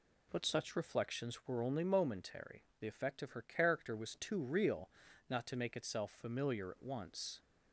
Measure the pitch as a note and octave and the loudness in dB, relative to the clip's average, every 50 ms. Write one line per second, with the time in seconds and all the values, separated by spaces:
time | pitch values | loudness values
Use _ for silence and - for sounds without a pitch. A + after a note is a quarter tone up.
0 | _ _ _ _ _ _ - F3 - - - D#3 - - - E3+ E3 - - B2 | _ _ _ _ _ _ -4 -2 0 2 2 2 0 2 -2 -4 -4 2 2 0
1 | G2+ - - - A#2 A#2+ A#2+ - _ - B2+ A#2 A#2 B2+ C#3 D#3 E3+ F#3+ F#3+ F#3+ | 2 2 -2 -4 -4 -6 -6 -6 _ -2 0 0 2 2 2 2 2 4 4 4
2 | F3 C3+ G#2 F2+ - - - - - - - - _ _ _ _ G#2+ A2 - - | 4 4 0 -4 -6 -10 -10 -10 -12 -12 -14 -18 _ _ _ _ -6 -6 -4 -2
3 | B2+ C#3 - - D3 B2+ - A#2+ - - - - E3 E3+ E3 - - - A2+ G#2+ | -2 -2 -2 -4 -10 -8 -8 -10 -10 -4 4 6 6 6 6 4 0 -4 -2 -2
4 | A2+ A2 - - - - A3 F#3+ C3+ A#2 D3 G3 G#3+ D3 G2+ D#2 F#2 - _ - | -2 -6 -6 -8 -4 -2 0 0 0 2 2 4 6 4 4 2 -4 -12 _ -20
5 | - - - - _ _ B2+ A#2+ - - C3 B2 A#2+ A#2 - A#2+ - - - A2+ | -20 -20 -20 -20 _ _ -2 -2 -2 -2 -2 -2 -2 -2 -4 -6 -8 -2 -2 -2
6 | G#2 G2 - - - A#2 A#2 C3 C#3+ C#3+ B2 G#2 F#2+ F#2 - - - B2+ C3+ A#2 | -2 -2 -6 -10 -6 -4 -2 0 2 2 2 0 -2 -4 -6 -8 -8 -6 -6 -6
7 | F#2 D#2 - - - - - - _ _ _ _ _ _ | -6 -8 -8 -8 -8 -8 -8 -12 _ _ _ _ _ _